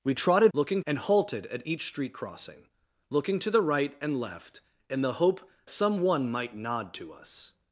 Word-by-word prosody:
We 135 - +1
trotted 190 +9 +6
looking 165 +7 0
and 150 -1 -1
halted 205 0 +1
at - - -9
each 160 -1 -1
street 135 -3 -1
crossing, - - -10 0.4
looking 145 +8 0
to 215 +4 -2
the 230 0 +6
right 145 -3 0
and 150 -3 -2
left 100 -9 -10 0.3
in 135 0 -2
the 130 -2 0
hope 185 +4 +1 0.2
some 205 -2 +4
one 165 -9 +2
might 120 -2 -4
nod 115 -4 -5
to - - -9
us. - - -9
145 Hz, 185 wpm, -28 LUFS, 130-190 Hz, 0.4 s, trotted